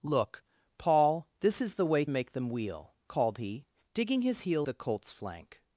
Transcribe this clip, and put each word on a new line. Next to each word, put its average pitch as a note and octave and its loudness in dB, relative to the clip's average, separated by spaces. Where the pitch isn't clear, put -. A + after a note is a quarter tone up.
"Look, C#3 0
Paul, D#3 4
this G#3+ 2
is A3 -4
the F#3 2
way D3+ 4
make C3+ -2
them B2+ -4
wheel!" G2 -6
called A2+ 0
he, A2 -8
digging A#3+ 0
his B3 -2
heel D#3 0
the C#3 -2
colt's - -6
flank. E2+ -14